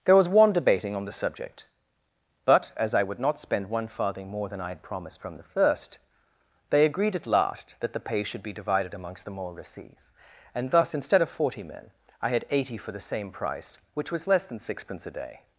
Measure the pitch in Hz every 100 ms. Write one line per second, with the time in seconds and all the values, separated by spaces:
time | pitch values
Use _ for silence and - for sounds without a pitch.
0 | - 196 175 202 214 180 127 95 101 101
1 | 101 - 92 - - - - _ _ _
2 | _ _ _ _ - 160 - - 110 110
3 | 98 101 135 151 - 107 98 113 110 -
4 | 101 98 95 104 98 98 90 90 - 95
5 | 82 - 92 80 - - 175 92 - -
6 | _ _ _ _ _ _ _ 147 151 156
7 | 208 180 117 101 50 - - - 113 113
8 | - 107 104 110 107 101 101 95 92 92
9 | 90 95 - 98 92 85 82 - - _
10 | _ _ - - - 123 131 170 147 147
11 | - 190 160 - 143 - 82 - - _
12 | _ _ 120 123 - 143 131 113 - 98
13 | - 117 101 - 80 71 - - _ -
14 | 147 170 190 190 - 113 - 104 - 90
15 | 87 73 64 53 _